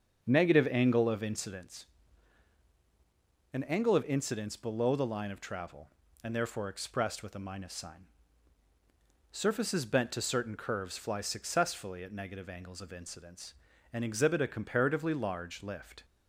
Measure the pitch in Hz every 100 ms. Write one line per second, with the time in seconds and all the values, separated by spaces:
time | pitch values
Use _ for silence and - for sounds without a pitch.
0 | _ _ - 139 175 156 135 123 127 117
1 | 117 107 107 107 - 92 82 - - _
2 | _ _ _ _ _ _ _ _ _ _
3 | _ _ _ _ _ 131 - 175 233 175
4 | 127 139 - 110 104 - 117 110 120 139
5 | 127 107 104 95 - 92 85 73 76 _
6 | _ _ 113 117 117 - 98 - - 131
7 | 110 - 107 101 98 95 90 - 85 82
8 | 95 _ _ _ _ _ _ _ _ _
9 | _ _ _ - 202 226 220 180 117 131
10 | 120 - - 127 113 107 - 107 92 -
11 | - 104 101 107 - 170 175 - 101 90
12 | 92 101 95 95 92 90 90 87 95 90
13 | 85 - 85 87 - - _ _ _ 117
14 | 117 107 147 160 127 - 107 123 131 156
15 | 160 151 107 87 87 - 101 90 - -
16 | - _